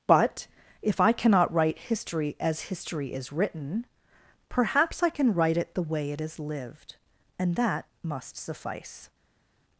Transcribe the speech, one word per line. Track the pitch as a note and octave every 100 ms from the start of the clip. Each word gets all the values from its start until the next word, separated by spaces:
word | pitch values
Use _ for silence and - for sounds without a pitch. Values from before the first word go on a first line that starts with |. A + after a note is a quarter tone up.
| -
But, | D#3 - - - _ - _
if | G#3+ -
I | F#3+
cannot | A#3+ A#3 G3 F3
write | E3 D#3+ D#3
history | - A3 - E3 D3 -
as | D#3+ D#3+
history | - F#3 - D#3+ C#3
is | C3+ B2+
written, | D3 G3+ D#3+ C#3 G#3 - _ _ _ _ _ _
perhaps | - A3+ C#4 E4 -
I | E4+
can | - C4
write | E3+ D#3+ E3
it | -
the | -
way | D#3+ D#3 C#3+
it | D3
is | D#3 -
lived, | D3 D3+ B2 D3 - - _ _ _ -
and | F#3
that | F3 A#3+ D3+ - _
must | E3 C#3 -
suffice. | - - D3+ A2+ F#2 - - - _ _ _ _ _ _